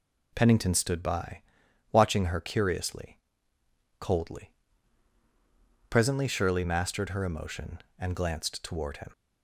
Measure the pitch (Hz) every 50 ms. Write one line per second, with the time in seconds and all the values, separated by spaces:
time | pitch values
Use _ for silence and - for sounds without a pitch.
0 | _ _ _ _ _ _ _ - 117 117 117 107 - 92 87 - - - 90 85
1 | 90 85 85 87 - - - - _ _ _ _ _ _ _ _ _ _ - 110
2 | 107 - - 104 92 87 87 85 - - - 113 104 92 82 - - - - -
3 | - - - _ _ _ _ _ _ _ _ _ _ _ _ _ _ _ _ _
4 | - - 95 85 82 - - - - - _ _ _ _ _ _ _ _ _ _
5 | _ _ _ _ _ _ _ _ _ _ _ _ _ _ _ _ _ _ - 120
6 | 113 135 139 135 139 123 - - 104 92 92 90 90 85 85 87 90 - - -
7 | 101 90 95 101 98 90 85 - - - - - - 82 82 85 - _ _ -
8 | 90 90 90 - 90 85 80 76 - - - - - - 92 80 73 71 71 -
9 | - - - _ _ _ _ _